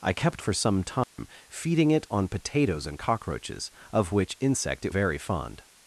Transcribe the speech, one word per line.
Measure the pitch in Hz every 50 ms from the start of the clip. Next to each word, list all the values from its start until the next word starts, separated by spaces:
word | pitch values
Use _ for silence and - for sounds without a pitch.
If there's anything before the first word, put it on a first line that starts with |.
| -
I | 95 95
kept | - - 170 -
for | - - -
some | 95 - - 117 101 95 90
time, | - - 131 123 - - - - - - - -
feeding | - - - - 160 170 156 160 151
it | 156 156 - -
on | 107 104 95
potatoes | 90 - 101 - - - 143 147 104 82 73 65
and | 76 71
cockroaches, | 71 - - - - - - 73 57 - - - 50 - - - - - -
of | - 110 101 85
which | 101 101 92 - - -
insect | 131 135 131 - - 71 67 - -
it | 92
very | 80 98 101 92 76 -
fond. | - - 101 78 64 57 55 - - _ _ - _